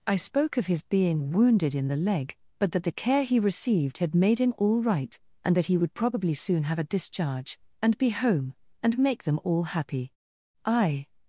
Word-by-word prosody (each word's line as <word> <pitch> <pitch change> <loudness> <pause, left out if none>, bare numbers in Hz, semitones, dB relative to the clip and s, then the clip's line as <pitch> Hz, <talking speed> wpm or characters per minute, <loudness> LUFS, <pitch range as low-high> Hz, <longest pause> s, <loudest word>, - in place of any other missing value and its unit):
I 200 - +2
spoke 275 - 0
of 245 - +1
his 170 -3 -1
being 165 -7 0
wounded 200 - +4
in 135 -1 -2
the 140 - -2
leg 160 -4 -2 0.2
but 200 -4 0
that 180 0 -2
the 170 - -1
care 265 - +1
he 250 -2 +2
received 190 - +1
had 175 -3 -2
made 195 +6 +4
him 250 0 +2
all 215 +3 +2
right, 180 - -2 0.3
and 180 0 +3
that 175 -3 +1
he 180 -1 +3
would 170 -1 -1
probably 230 -9 -1
soon 160 +2 +2
have 165 +3 -3
a 165 - -1
discharge, 150 -6 -3 0.2
and 225 -1 +3
be 255 0 +2
home, 190 - 0 0.3
and 230 +1 +1
make 265 -2 +1
them 150 -1 0
all 170 -1 +1
happy. 150 -6 -5 0.5
I 170 -12 +1
180 Hz, 200 wpm, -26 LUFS, 155-225 Hz, 0.5 s, wounded